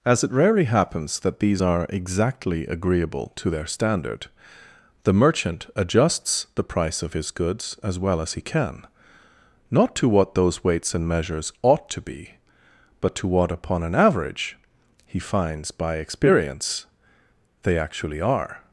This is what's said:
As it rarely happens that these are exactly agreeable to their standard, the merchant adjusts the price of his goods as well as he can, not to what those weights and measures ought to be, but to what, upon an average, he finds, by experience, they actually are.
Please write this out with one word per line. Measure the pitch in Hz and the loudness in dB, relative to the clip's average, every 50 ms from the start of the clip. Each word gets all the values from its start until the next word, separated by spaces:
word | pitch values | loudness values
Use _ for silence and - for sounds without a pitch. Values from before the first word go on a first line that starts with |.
| _ | _
As | 123 123 117 - | 2 2 2 2
it | - | 0
rarely | 127 131 160 208 226 208 165 | 2 4 4 4 4 4 2
happens | 110 110 104 90 - - 85 76 - - - | 4 4 2 2 2 -2 -6 -6 -6 -8 -2
that | - 95 - _ | -2 -2 0 _
these | 104 104 101 90 | 2 2 4 4
are | 92 90 85 87 85 - | 4 2 2 2 0 -2
exactly | 98 98 90 90 90 98 107 123 131 _ - 95 85 82 73 | -4 -6 -6 -4 0 0 0 0 -2 _ -4 -4 -2 -2 -4
agreeable | - 82 82 90 90 90 87 82 78 67 69 58 - _ | -6 -6 -2 0 2 2 2 0 -2 -4 -8 -8 -8 _
to | - - 92 | -4 -4 -2
their | 82 76 76 | -2 -2 -6
standard, | - - - 113 110 110 90 71 58 55 58 - - _ _ _ - - - - - - _ _ _ _ _ | -8 -4 -2 0 0 0 -2 -2 -6 -8 -10 -12 -18 _ _ _ -20 -20 -20 -20 -20 -20 _ _ _ _ _
the | _ 107 | _ 2
merchant | 95 101 123 156 156 - - 87 85 - - - - | 4 6 6 4 4 2 -4 -6 -6 -8 -14 -10 -4
adjusts | 107 95 85 - 110 135 170 - - _ - - - - _ _ | -4 -4 2 4 4 4 4 2 -2 _ -4 -4 -4 -6 _ _
the | - | -6
price | - - - 90 82 80 - - | -6 -2 -2 -2 -2 -2 -4 -6
of | 85 78 - | -8 -6 -6
his | 80 76 - | -6 -6 -6
goods | _ - 87 85 95 110 - - - - | _ -2 -2 -2 -2 -4 -8 -12 -12 -8
as | - 107 90 90 | -6 -6 -4 -2
well | 92 95 92 80 | -2 -2 0 -2
as | 80 - - | -2 -6 -8
he | - | -10
can, | - - - 160 131 80 64 - - - _ _ _ _ _ _ _ _ _ _ _ _ _ _ _ _ | -8 -4 -2 -2 -2 -2 -6 -12 -18 -20 _ _ _ _ _ _ _ _ _ _ _ _ _ _ _ _
not | 113 147 233 - - | 2 2 2 2 0
to | - - | 0 2
what | 123 104 101 98 - - | 4 6 4 4 4 2
those | 92 92 90 85 - | 2 2 2 2 0
weights | - 92 85 82 - - - | 0 0 0 0 -2 -4 -4
and | 87 82 85 | -2 -2 0
measures | 85 85 80 80 80 80 78 - _ _ | 0 -2 -2 -2 -6 -6 -8 -10 _ _
ought | - 123 147 156 - - | 4 4 4 4 0 -10
to | - - | -12 -10
be, | - - - 71 87 - - _ _ _ _ _ _ _ _ _ _ _ _ _ | -10 -12 -14 -14 -16 -20 -20 _ _ _ _ _ _ _ _ _ _ _ _ _
but | - 92 - | -4 -2 -2
to | - - | -2 -2
what, | 95 90 90 90 85 | 2 2 2 2 2
upon | 87 85 - - 92 87 | -2 -8 -4 -4 -2 -2
an | 85 82 90 | -2 0 2
average, | 139 202 220 151 95 73 67 - - - - - _ _ _ _ _ _ _ _ _ _ | 4 4 4 4 2 -4 -6 -8 -8 -10 -10 -12 _ _ _ _ _ _ _ _ _ _
he | _ - 90 | _ -8 -8
finds, | - - - 101 90 80 78 78 78 - | -6 -2 -2 -2 -2 -2 -6 -8 -10 -14
by | - - 82 82 80 | -8 -6 -4 -4 -4
experience, | 80 80 - - _ - 190 190 120 80 69 67 - - - - - - _ _ _ _ _ _ _ _ _ _ _ _ _ _ _ | -6 -6 -10 -4 _ 4 4 4 4 2 -2 -6 -8 -8 -8 -8 -10 -12 _ _ _ _ _ _ _ _ _ _ _ _ _ _ _
they | - 101 87 | 0 0 2
actually | 82 78 76 - - - 80 76 76 | 2 0 -4 -6 -8 -8 -6 -6 -2
are. | 87 117 135 104 69 - - - _ _ | -2 0 0 -2 -2 -6 -10 -18 _ _